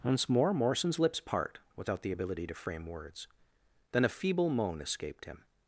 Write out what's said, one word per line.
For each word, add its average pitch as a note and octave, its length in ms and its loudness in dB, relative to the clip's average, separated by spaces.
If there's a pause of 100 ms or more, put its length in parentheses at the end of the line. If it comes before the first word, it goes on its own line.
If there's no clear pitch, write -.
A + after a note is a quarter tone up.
Once B2+ 240 2
more C3 260 4
Morrison's C#3 460 2
lips E3 200 2
part - 400 -2 (160)
without F#2+ 260 -4
the G2 100 -2
ability F2+ 380 -4
to E2 80 -8
frame E2 320 -8
words. D#2+ 400 -12 (640)
Then B2 140 4
a A2+ 40 4
feeble F3+ 400 0
moan G2+ 320 0
escaped - 440 -8
him. D#2 200 -14 (240)